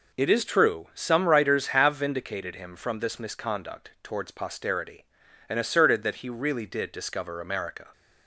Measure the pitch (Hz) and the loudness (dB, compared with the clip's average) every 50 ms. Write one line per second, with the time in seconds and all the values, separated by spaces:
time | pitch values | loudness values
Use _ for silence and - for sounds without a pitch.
0 | _ _ _ - 135 151 202 240 - - - 202 170 107 85 82 82 - _ - | _ _ _ -2 2 4 4 2 2 0 4 4 4 4 4 -2 -10 -14 _ -12
1 | - - 165 170 190 175 160 147 147 139 143 139 - - - 135 139 147 147 139 | 0 2 2 4 6 6 6 6 6 6 2 2 2 2 4 6 4 4 4 2
2 | 143 143 139 131 - - 110 98 92 92 87 - 90 90 90 - - 123 113 107 | -2 -2 -2 -4 -4 -4 -8 -6 -6 -8 -10 -10 -12 -12 -14 -8 -6 -6 -4 -2
3 | 117 113 - - 117 104 - - - 117 107 98 87 82 82 - _ - _ _ | -4 -4 -4 -6 -8 -8 -8 -6 -4 -4 -4 -4 -6 -10 -12 -12 _ -20 _ _
4 | - - 110 104 95 - _ - 98 90 - - - 107 95 90 82 80 80 - | -10 -6 -6 -6 -6 -6 _ -8 -6 -6 -6 -6 -2 -2 -2 -2 -4 -8 -14 -20
5 | _ _ _ _ _ _ - _ - _ 113 117 113 - - 165 160 139 120 104 | _ _ _ _ _ _ -20 _ -10 _ -4 -2 -2 2 4 6 6 6 4 2
6 | 104 107 101 - - 123 120 113 135 147 143 120 110 95 - 110 98 87 - 92 | 0 -4 -4 -4 -8 -8 -6 -4 -4 -2 -2 -4 -6 -6 -4 -6 -6 -4 -6 -10
7 | - - - 98 90 87 85 85 85 90 98 95 90 82 - - - - _ _ | -10 -6 -6 -6 -6 -6 -8 -8 -6 -4 -4 -4 -4 -6 -10 -14 -18 -18 _ _
8 | _ _ _ _ _ | _ _ _ _ _